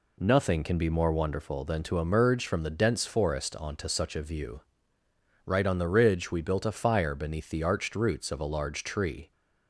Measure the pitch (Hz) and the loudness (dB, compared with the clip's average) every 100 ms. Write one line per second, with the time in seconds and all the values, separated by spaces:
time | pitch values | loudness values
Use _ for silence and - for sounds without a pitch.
0 | _ _ 92 135 - 82 78 85 82 80 | _ _ 4 4 4 0 2 0 2 2
1 | 82 80 78 73 - 69 73 80 80 87 | 2 2 0 -4 -6 -6 -4 -4 -2 -2
2 | 82 104 123 123 - 85 78 78 110 120 | 2 4 4 2 -2 -4 -4 2 2 2
3 | - 113 92 67 - - 76 76 - - | -2 0 0 0 -6 -8 -8 -8 -6 -4
4 | 82 82 76 80 64 60 _ _ _ _ | -2 -4 -6 -6 -6 -10 _ _ _ _
5 | _ _ _ _ - 95 98 92 85 101 | _ _ _ _ 0 2 2 0 4 6
6 | 117 92 - 87 80 95 110 - 120 110 | 6 4 -2 -4 0 -2 -2 0 2 2
7 | 78 71 76 78 - 80 82 101 - 98 | 0 -2 -4 -6 -4 -2 0 0 -2 -2
8 | 113 80 - 76 73 76 73 73 - - | -2 -2 -6 -4 -2 -2 -4 -6 -6 -2
9 | 90 - - _ _ _ | -2 -4 -14 _ _ _